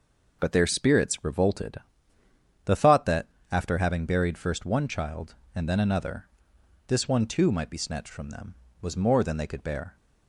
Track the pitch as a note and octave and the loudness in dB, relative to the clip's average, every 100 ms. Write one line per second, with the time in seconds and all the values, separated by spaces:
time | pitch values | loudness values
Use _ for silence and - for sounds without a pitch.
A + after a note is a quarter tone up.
0 | _ _ _ _ E2+ F2+ F2 - C3 C#3 | _ _ _ _ 2 4 2 2 4 4
1 | D#2 - D#2+ C#2 F#2+ - - - _ _ | 2 -4 -4 0 0 0 -8 -10 _ _
2 | _ _ _ _ _ _ - G2 D3+ D3 | _ _ _ _ _ _ -2 4 6 6
3 | - E2 - _ _ F2+ - E2+ F2+ F2 | 4 -2 -4 _ _ -2 0 0 0 0
4 | D#2+ F2+ F2 E2 F2+ E2 F2 A#2+ D3 - | 0 0 0 -2 -4 -4 -2 -2 -2 -6
5 | D#2 D#2 E2 - - F2+ D#2+ F#2+ G#2 F#2+ | -6 -8 -12 -16 -10 -6 -2 0 2 0
6 | - E2+ - _ _ _ _ _ - B2+ | -2 -10 -16 _ _ _ _ _ -2 -2
7 | - B2+ A2 - F3 F2+ D2 - - D#2 | 0 0 0 2 2 0 -4 -8 -8 -8
8 | - - C#2+ - F#2 - - _ F2 F#2 | -10 -12 -12 -12 -16 -18 -20 _ -8 -2
9 | G2+ C3 F#2 D#2 D2+ C#2+ D#2+ C#2+ F2+ _ | 2 2 2 -2 -4 -6 -6 -8 -10 _
10 | _ _ | _ _